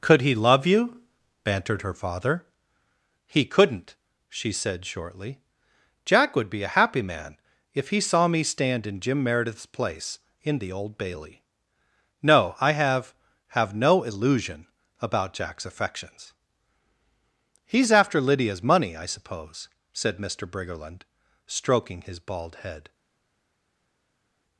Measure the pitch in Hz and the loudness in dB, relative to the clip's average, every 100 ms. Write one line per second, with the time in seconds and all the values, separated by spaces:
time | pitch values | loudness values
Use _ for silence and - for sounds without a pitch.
0 | - 156 135 113 113 135 175 208 240 - | 6 6 6 2 4 4 6 2 2 -8
1 | _ _ _ _ - 98 - 104 98 87 | _ _ _ _ -4 -2 -2 -4 -4 -6
2 | 92 87 127 170 _ _ _ _ _ _ | -6 -2 -2 -2 _ _ _ _ _ _
3 | _ _ _ 151 123 - 196 101 - _ | _ _ _ 0 2 4 4 4 -10 _
4 | _ _ _ - 113 98 110 90 90 - | _ _ _ -8 -6 -4 -4 -6 -8 -10
5 | 85 95 104 135 _ _ _ _ _ _ | -12 -12 -14 -14 _ _ _ _ _ _
6 | - 208 285 135 104 107 98 185 233 139 | 2 2 4 0 -2 -6 -2 2 2 0
7 | 98 80 76 - _ _ _ 143 - 208 | -4 -8 -12 -18 _ _ _ -8 -2 -2
8 | - 170 170 165 151 - 131 123 104 98 | 2 2 4 2 -2 -2 0 0 -4 -6
9 | 113 139 123 120 117 107 - - 110 78 | -2 0 2 0 -2 -6 -14 -4 -4 -4
10 | - - _ _ 151 143 95 95 104 107 | -12 -14 _ _ -4 -2 -4 -6 -8 -6
11 | 95 85 78 - _ _ _ _ _ _ | -8 -8 -12 -20 _ _ _ _ _ _
12 | _ _ 147 147 90 - 139 151 143 131 | _ _ 6 6 6 0 0 2 0 0
13 | - _ _ _ _ 123 107 104 139 185 | -4 _ _ _ _ 0 0 2 4 4
14 | 117 101 123 131 95 78 - _ _ _ | 2 -2 2 2 -2 -12 -20 _ _ _
15 | 110 110 95 - 85 - 92 - 98 - | -2 -2 -2 -6 -8 -8 -14 -6 -6 -6
16 | 87 - - _ _ _ _ _ _ _ | -16 -20 -20 _ _ _ _ _ _ _
17 | _ _ _ _ _ _ _ 233 240 214 | _ _ _ _ _ _ _ 0 4 4
18 | 190 160 131 143 113 95 113 180 104 80 | 4 2 2 2 0 -2 2 2 2 -8
19 | 87 - - 87 78 - - _ _ - | -10 -12 -10 -12 -12 -18 -20 _ _ -4
20 | 113 90 101 - 90 95 90 82 78 90 | -4 -2 -10 -8 -10 -8 -8 -10 -12 -16
21 | - _ _ _ _ - - 123 - 90 | -20 _ _ _ _ -6 2 2 0 -14
22 | - 87 - 90 85 - 98 78 - _ | -12 -14 -10 -8 -10 -12 -14 -14 -18 _
23 | _ _ _ _ _ _ _ _ _ _ | _ _ _ _ _ _ _ _ _ _
24 | _ _ _ _ _ | _ _ _ _ _